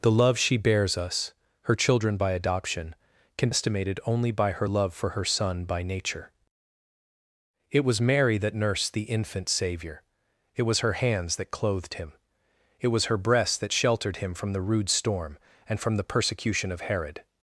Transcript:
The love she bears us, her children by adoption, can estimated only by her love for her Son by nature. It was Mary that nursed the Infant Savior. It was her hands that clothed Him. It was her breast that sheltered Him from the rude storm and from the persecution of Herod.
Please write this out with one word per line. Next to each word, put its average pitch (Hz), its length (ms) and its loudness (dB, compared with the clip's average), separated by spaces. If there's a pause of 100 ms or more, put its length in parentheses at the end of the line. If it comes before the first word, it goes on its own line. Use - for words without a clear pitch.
The 117 100 4
love 120 280 4
she - 180 2
bears 104 400 2
us, - 340 -4 (320)
her 120 120 2
children 110 420 2
by 95 140 2
adoption, 90 640 -4 (420)
can 123 140 2
estimated 98 580 0
only 117 240 0
by 104 220 0
her 104 160 -2
love 98 260 0
for - 180 -4
her 95 140 -4
Son 90 400 -2
by 90 180 -4
nature. 92 500 -6 (1400)
It 139 140 4
was 117 160 2
Mary 127 380 4
that 104 140 -2
nursed 107 380 0
the 107 120 -4
Infant 107 440 -4
Savior. 85 540 -4 (520)
It 123 100 0
was 113 160 2
her 110 140 2
hands 98 440 0
that - 140 -6
clothed 98 420 -2
Him. 80 180 -10 (680)
It 123 100 -2
was 113 180 2
her 113 100 2
breast 110 460 2
that 104 100 -6
sheltered 113 460 0
Him 92 160 -4
from 101 180 -4
the 98 80 0
rude 104 300 0
storm 85 480 -2 (300)
and 107 120 -2
from 110 160 0
the 101 80 0
persecution - 680 -2
of 85 100 -6
Herod. 80 400 -4 (220)